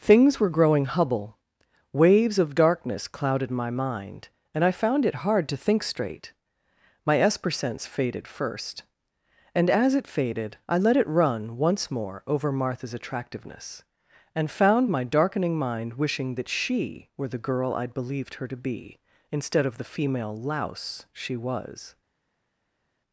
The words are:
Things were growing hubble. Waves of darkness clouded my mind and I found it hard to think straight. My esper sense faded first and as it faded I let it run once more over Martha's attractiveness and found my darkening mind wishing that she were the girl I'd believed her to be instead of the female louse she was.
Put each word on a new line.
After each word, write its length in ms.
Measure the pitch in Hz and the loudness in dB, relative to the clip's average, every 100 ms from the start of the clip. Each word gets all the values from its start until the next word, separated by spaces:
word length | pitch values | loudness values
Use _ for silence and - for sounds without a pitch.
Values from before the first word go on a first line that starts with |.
Things 380 | - 220 269 - | 8 8 8 4
were 100 | 202 | 0
growing 360 | 156 156 151 | 4 4 4
hubble. 520 | 135 175 147 117 104 _ _ _ _ _ _ | 2 0 0 0 -4 _ _ _ _ _ _
Waves 460 | 139 170 208 226 196 | 4 6 8 4 2
of 160 | 156 | 0
darkness 520 | 143 160 175 127 98 - | 4 4 4 -4 -6 -8
clouded 440 | - 139 135 127 | -4 0 0 0
my 180 | 123 120 | -4 -4
mind 600 | 120 131 110 98 98 - _ _ | -4 -4 -6 -10 -14 -18 _ _
and 140 | 156 | 0
I 60 | 175 | 0
found 340 | 185 214 277 | 2 0 2
it 160 | 226 123 | 0 0
hard 260 | 160 214 143 | 0 0 0
to 80 | 139 | -2
think 260 | - 214 | 2 0
straight. 500 | - - 101 78 - _ _ _ _ _ _ _ | 0 -6 -8 -8 -16 _ _ _ _ _ _ _
My 140 | - 147 | 0 4
esper 320 | 190 - 180 | 2 2 -4
sense 340 | - 131 - | -2 -4 -6
faded 420 | - - 127 - - | -8 -2 -2 -4 -10
first 540 | - 131 107 - - _ _ _ _ _ _ _ | -6 -6 -6 -12 -14 _ _ _ _ _ _ _
and 160 | - 175 | 0 4
as 240 | 202 262 | 4 4
it 140 | 269 - | 2 -2
faded 500 | - 127 113 110 - - | -2 -2 -2 -6 -10 -2
I 120 | 175 | 2
let 180 | 208 269 | 4 4
it 80 | |
run 500 | - 156 156 113 110 | 4 4 4 2 -6
once 360 | 117 160 196 - | 0 0 0 -2
more 320 | 127 101 95 | -4 -6 -8
over 260 | - 147 143 | -4 -2 0
Martha's 440 | 135 131 127 120 | 0 -2 -4 -8
attractiveness 880 | 117 - 123 - 107 - 76 - - _ _ _ _ _ | -10 -8 -8 -8 -12 -12 -16 -16 -18 _ _ _ _ _
and 160 | 160 156 | -4 -4
found 400 | - 196 226 254 | 4 4 6 2
my 160 | 147 | 0
darkening 540 | 123 151 185 196 175 160 | 2 2 2 2 0 0
mind 380 | 127 113 113 | -2 -2 -6
wishing 400 | 120 147 - 131 | -4 -4 -2 -4
that 120 | 123 123 | -4 -4
she 640 | - - 254 131 - - - | -6 -2 -2 -2 -8 -16 -8
were 100 | 135 | -6
the 180 | 123 | -6
girl 280 | 127 127 127 | -4 -2 -2
I'd 200 | 104 120 | -2 -4
believed 420 | 127 123 139 127 | -6 -6 -6 -8
her 120 | - 127 | -10 -10
to 100 | 127 | -6
be 420 | 131 110 - - _ _ _ | -6 -6 -10 -20 _ _ _
instead 320 | 151 - 165 | -6 0 0
of 120 | 135 117 | 0 -4
the 140 | - | -10
female 420 | - 143 131 107 | -4 -2 -2 -4
louse 760 | 107 131 151 107 - - - - | -6 -6 -4 -6 -8 -12 -14 -18
she 240 | - - | -14 -8
was. 600 | 123 123 123 - - - _ _ _ _ _ _ _ _ _ _ _ _ | -6 -4 -6 -8 -14 -18 _ _ _ _ _ _ _ _ _ _ _ _